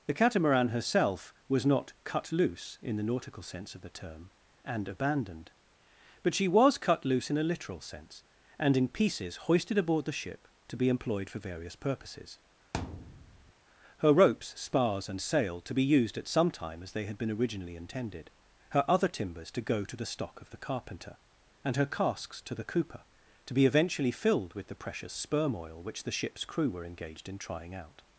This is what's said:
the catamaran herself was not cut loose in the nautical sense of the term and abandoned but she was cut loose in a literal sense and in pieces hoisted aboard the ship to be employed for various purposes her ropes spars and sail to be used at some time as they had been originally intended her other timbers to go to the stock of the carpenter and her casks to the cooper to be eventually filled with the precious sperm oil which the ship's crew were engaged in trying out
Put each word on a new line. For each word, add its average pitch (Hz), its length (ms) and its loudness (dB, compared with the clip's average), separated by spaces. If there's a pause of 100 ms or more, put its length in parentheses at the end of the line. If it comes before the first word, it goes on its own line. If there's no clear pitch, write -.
the 147 60 -2
catamaran 151 560 4
herself 113 640 2 (160)
was 131 180 2
not - 280 4 (100)
cut - 280 -4
loose 160 500 0
in 117 140 -2
the 104 80 -2
nautical 120 400 -4
sense 92 320 -10
of 92 60 -14
the 90 80 -14
term 82 420 -12 (340)
and 110 220 -4
abandoned 98 640 -4 (720)
but 175 100 2
she 190 140 0
was 226 320 6
cut - 260 2
loose 131 240 2
in 147 80 2
a 156 60 2
literal 156 380 -4
sense - 420 -16 (340)
and 139 180 4
in 127 120 4
pieces 123 480 0 (120)
hoisted 180 300 4
aboard 160 280 2
the 156 60 -2
ship - 360 -10 (220)
to 127 80 -8
be 127 120 4
employed 113 400 0
for - 80 -10
various 87 380 -8
purposes - 640 -8 (1600)
her 151 160 6
ropes 147 460 4
spars 110 500 0
and 95 120 -6
sail 92 420 0
to - 120 -8
be 131 80 4
used 135 340 4
at - 120 -8
some 165 220 4
time 82 300 -10
as 95 120 -14
they 104 140 -4
had 101 120 -6
been 110 120 -2
originally 104 440 -2
intended 87 560 -10 (400)
her 143 180 2
other 180 200 4
timbers 85 440 -6
to 123 80 -4
go 107 240 0
to - 100 -10
the 113 120 -6
stock - 340 -10
of - 100 -18
the - 60 -16
carpenter - 600 -10 (460)
and 131 140 -2
her 139 100 2
casks - 540 -4
to - 140 -8
the 117 100 -6
cooper - 400 -4 (400)
to 123 100 -8
be 135 120 8
eventually 147 440 4
filled 120 420 0
with 98 140 -8
the - 80 -10
precious - 380 -10
sperm 151 420 -2
oil 82 260 -8
which 98 220 -8
the 117 80 -4
ship's - 320 -6
crew 151 280 0
were 87 140 -6
engaged 85 440 -10
in 98 100 -8
trying 85 360 -8
out 82 300 -14 (140)